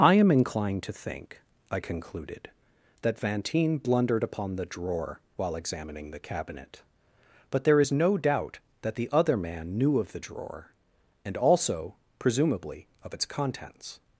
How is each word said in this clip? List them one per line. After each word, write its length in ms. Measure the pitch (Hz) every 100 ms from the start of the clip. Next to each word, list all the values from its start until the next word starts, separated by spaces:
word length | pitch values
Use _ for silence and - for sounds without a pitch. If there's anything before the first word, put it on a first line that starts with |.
"I 140 | 151
am 160 | 202 202
inclined 500 | 135 123 107 104 98
to 100 | -
think," 480 | - - 69 85 - _ _ _
I 100 | 98
concluded, 760 | - 85 - 85 76 - - _ _ _ _ _
"that 180 | 117 113
Vantine 600 | 104 107 - 160 160 156
blundered 440 | 123 123 123 113
upon 320 | 110 - 98 92
the 100 | 90
drawer 540 | - 90 87 71 73 _ -
while 220 | 90 82
examining 540 | 80 80 78 76 76
the 120 | 76
cabinet; 600 | - 87 78 69 65 - _ _ _ _ _ _ _
but 160 | 135 143
there 160 | 147
is 100 | 139
no 260 | 139 175 202
doubt 440 | 143 135 78 - _ _
that 120 | 113
the 140 | 113 120
other 260 | 147 165 117
man 400 | 85 85 80 101
knew 220 | 139 135
of 140 | 101
the 80 | 85
drawer, 560 | - - - 78 - _ _ _ _ _
and 140 | 101 98
also, 580 | 127 175 - 87 80 _ _ _
presumably, 680 | 131 117 160 98 78 73 - _
of 100 | -
its 100 | -
contents." 760 | - - 139 - 67 _ - - _